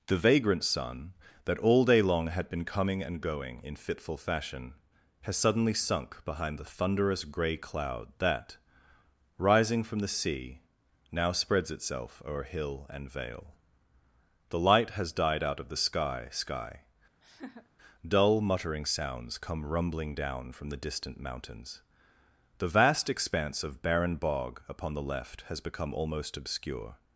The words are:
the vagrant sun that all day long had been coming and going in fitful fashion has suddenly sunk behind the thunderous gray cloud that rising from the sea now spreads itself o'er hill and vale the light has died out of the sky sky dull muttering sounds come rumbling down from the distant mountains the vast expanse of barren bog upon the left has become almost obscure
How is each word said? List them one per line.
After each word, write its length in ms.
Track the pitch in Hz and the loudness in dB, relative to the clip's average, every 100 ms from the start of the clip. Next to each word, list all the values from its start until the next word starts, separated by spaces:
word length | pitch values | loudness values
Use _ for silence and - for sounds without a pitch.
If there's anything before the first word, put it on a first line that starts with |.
| - | 0
the 100 | 92 | 4
vagrant 460 | 110 143 110 87 | 6 6 6 2
sun 500 | - - 62 64 82 - - - | 0 -2 -4 -10 -12 -16 -20 -8
that 140 | - 90 | -4 2
all 260 | 113 123 | 6 8
day 160 | 123 117 | 8 6
long 260 | 95 85 82 | 8 4 2
had 220 | 90 87 | -2 -2
been 160 | 85 | -4
coming 360 | 85 104 95 95 | -2 0 0 0
and 200 | 78 85 | -4 -4
going 400 | 85 76 65 60 | -4 -4 -6 -10
in 120 | 73 | -10
fitful 420 | 76 - - - 78 | -8 -6 -6 -6 -6
fashion 560 | - 80 - 65 62 67 _ _ _ _ | -2 -2 -4 -10 -12 -16 _ _ _ _
has 160 | - - | -4 2
suddenly 360 | 113 107 113 | 4 4 2
sunk 520 | 104 - 85 65 - | 2 0 -2 -4 -10
behind 320 | - 78 78 73 | -8 -4 -4 -4
the 80 | |
thunderous 580 | 73 - 95 98 98 92 | -10 -2 0 2 2 0
gray 320 | 76 76 82 | -4 -2 0
cloud 560 | 80 - 80 69 60 57 - | 0 -4 -4 -4 -6 -10 0
that 400 | 92 65 - - _ _ _ - _ _ _ - | 2 2 -4 -20 _ _ _ -20 _ _ _ 0
rising 460 | 95 110 110 117 | 6 6 6 0
from 160 | 110 107 | 0 -2
the 80 | 98 | -2
sea 540 | - 92 69 64 65 _ _ _ _ _ | 0 -2 -2 -6 -14 _ _ _ _ _
now 200 | 82 87 | 0 0
spreads 400 | 90 - 98 80 | 0 2 2 2
itself 500 | 80 - 65 60 - | -6 -6 -6 -8 -12
o'er 180 | - 73 | -6 -6
hill 420 | 69 80 73 69 69 | -4 -4 -4 -6 -10
and 220 | 71 69 | -10 -8
vale 420 | 67 60 58 - - _ _ _ _ _ _ _ _ _ | -8 -8 -10 -16 -20 _ _ _ _ _ _ _ _ _
the 100 | 87 | 2
light 320 | 90 107 110 | 6 6 4
has 220 | 101 85 | -4 -4
died 300 | - 80 78 | 0 2 2
out 160 | 73 71 | 0 -2
of 100 | 67 | -6
the 80 | - | -2
sky 520 | - 87 73 62 60 | -2 0 -2 -4 -8
sky 500 | - - 65 55 - _ _ _ _ _ - 262 233 _ _ - _ 82 | -8 -6 -6 -8 -14 _ _ _ _ _ -18 -16 -16 _ _ -20 _ 2
dull 340 | 98 104 110 | 6 6 6
muttering 460 | 104 92 87 76 71 | 2 0 -2 -4 -4
sounds 500 | - 71 62 60 - | -4 -4 -6 -10 -12
come 300 | - 80 73 | -6 -6 -2
rumbling 480 | 82 85 80 76 | 0 0 -2 -6
down 400 | 73 71 64 62 | -4 -4 -6 -10
from 160 | - 73 | -12 -10
the 80 | 71 | -6
distant 420 | 76 - 69 - | -6 -8 -10 -10
mountains 640 | 67 62 - 57 62 - _ _ _ _ _ _ _ _ | -10 -10 -12 -14 -14 -18 _ _ _ _ _ _ _ _
the 80 | 87 | 2
vast 420 | 101 131 151 - | 6 6 4 -2
expanse 520 | - - 85 76 - | -2 -2 -2 -2 -6
of 200 | 78 69 | -8 -4
barren 340 | 85 85 87 80 | 0 2 2 0
bog 460 | 80 71 62 - - | 0 0 -4 -10 -14
upon 240 | - 80 | -8 -6
the 80 | 73 | -4
left 400 | 69 69 62 - | -4 -6 -8 -16
has 180 | - 80 | -10 -8
become 320 | 82 - 78 | -8 -6 -6
almost 460 | 71 80 78 73 - | -4 -4 -4 -6 -10
obscure 580 | 67 - 76 62 53 - _ | -8 -8 -6 -8 -10 -16 _